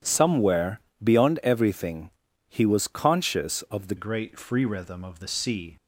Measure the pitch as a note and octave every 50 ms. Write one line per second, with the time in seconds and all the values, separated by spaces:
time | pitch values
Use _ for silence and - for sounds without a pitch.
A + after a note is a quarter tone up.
0 | - - - - D#3 F3 E3+ C3+ G#2 F#2+ F2+ E2+ F2 F#2 G#2+ - _ _ _ _
1 | G#2+ A2+ A2+ A#2 B2 D3 E3 - - B2 B2 A2+ A2+ G#2 F#2+ - - F2 E2 D#2+
2 | E2 F2 _ _ _ _ _ _ _ _ - - A2+ G#2 G#2 G2+ - - _ -
3 | - D3 E3 F3+ F3 - - F2+ D2 D#2 - - - _ G#2+ G#2 G2 F#2 G2+ F#2+
4 | - G#2 A2 A2 A2 - - - - - B2 B2+ C3+ A2 G#2 F#2 F2+ E2+ F2+ F2+
5 | F#2 F#2 F2+ - F#2+ F#2 - - - C3 A#2 F#2+ E2+ E2 D2+ _ _